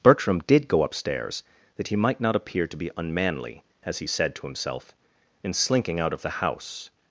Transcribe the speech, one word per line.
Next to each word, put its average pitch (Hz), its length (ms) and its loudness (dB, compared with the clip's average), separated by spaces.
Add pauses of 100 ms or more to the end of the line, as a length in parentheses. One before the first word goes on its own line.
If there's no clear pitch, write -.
Bertram 110 440 6
did 143 200 6
go 80 160 4
upstairs, 67 600 -6 (340)
that 98 120 -6
he 104 60 0
might 110 240 2
not 113 160 0
appear 90 320 0
to 78 100 -10
be 82 200 -6
unmanly, 82 640 -4 (220)
as 87 140 -6
he 80 80 -8
said 78 280 -2
to - 120 -10
himself, - 460 -8 (500)
in 92 100 -4
slinking 101 460 0
out 82 140 0
of - 80 -10
the - 200 -6
house. - 500 -6 (180)